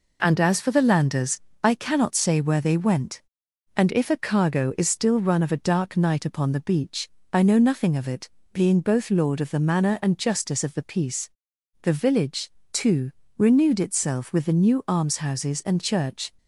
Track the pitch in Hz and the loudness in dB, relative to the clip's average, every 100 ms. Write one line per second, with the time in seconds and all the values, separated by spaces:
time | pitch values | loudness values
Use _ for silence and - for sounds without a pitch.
0 | _ _ 175 160 170 190 - 262 254 180 | _ _ 2 4 2 2 0 2 4 4
1 | 143 135 131 - - - 220 240 - 294 | 2 0 -4 -6 -10 -2 0 0 -2 0
2 | 240 - - 156 147 156 151 165 208 165 | 0 -2 0 0 0 0 0 0 0 0
3 | 127 - _ _ _ _ _ - 190 - | -4 -12 _ _ _ _ _ 0 2 0
4 | 254 311 - 208 170 147 131 - 170 - | -2 -4 0 0 2 0 -2 -2 -4 0
5 | 220 233 185 175 160 160 - 175 185 185 | 0 0 0 0 0 -2 0 0 0 0
6 | 170 156 160 - 139 143 - 175 135 - | 0 0 -4 -4 -2 -2 -2 -2 -2 -10
7 | - - - 185 190 220 240 262 190 143 | -14 -16 -4 2 4 4 2 2 -2 -2
8 | 131 127 - - _ 185 185 185 185 226 | -4 -8 -12 -20 _ -2 2 2 2 -2
9 | - 185 151 143 147 151 156 165 190 214 | 0 0 0 -2 -2 0 0 2 0 0
10 | 202 180 240 196 - 143 151 - - 196 | -2 0 -2 -4 -4 -6 -4 -6 -6 -4
11 | 135 - - _ _ _ _ _ 180 147 | -4 -6 -12 _ _ _ _ _ -4 0
12 | 254 262 139 - - - _ - 233 156 | 0 0 -2 -6 -12 -18 _ -2 0 0
13 | 131 - - - 214 254 311 208 175 - | -2 -10 -20 0 4 4 4 0 -2 -4
14 | 156 127 127 170 156 165 202 262 - 175 | -4 -4 -2 -2 0 2 2 2 0 -2
15 | 151 - 147 135 143 143 - 175 - 202 | -2 -4 -6 -4 -6 -6 -2 -4 -2 -2
16 | 135 - - _ | -4 -6 -14 _